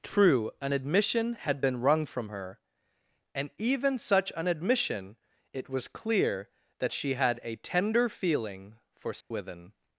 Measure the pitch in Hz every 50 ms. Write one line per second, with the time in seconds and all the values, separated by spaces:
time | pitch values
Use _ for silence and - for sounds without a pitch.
0 | - - - 202 202 180 143 120 107 110 - _ 139 139 139 139 131 139 156 202
1 | 214 - - 233 226 233 233 - - 160 143 139 127 135 127 123 120 135 156 156
2 | 156 - - 127 110 101 104 98 95 92 101 _ _ _ _ _ _ _ _ _
3 | _ _ _ _ _ _ _ 139 143 139 _ - 214 240 269 247 262 277 269 240
4 | - - 202 190 190 - - 165 165 180 170 151 160 202 254 247 - - 120 101
5 | 95 95 110 _ _ _ _ _ _ _ - 127 - - 131 131 - - _ -
6 | - 220 226 202 147 117 101 95 101 _ _ _ _ _ _ _ 127 123 - -
7 | - 139 131 123 139 123 120 117 - 117 113 - - - - 175 196 214 214 240
8 | 247 226 - - - 175 156 131 110 104 95 95 95 101 113 _ _ _ _ _
9 | - 117 104 - - _ 113 107 95 95 90 87 87 92 _ _ _ _ _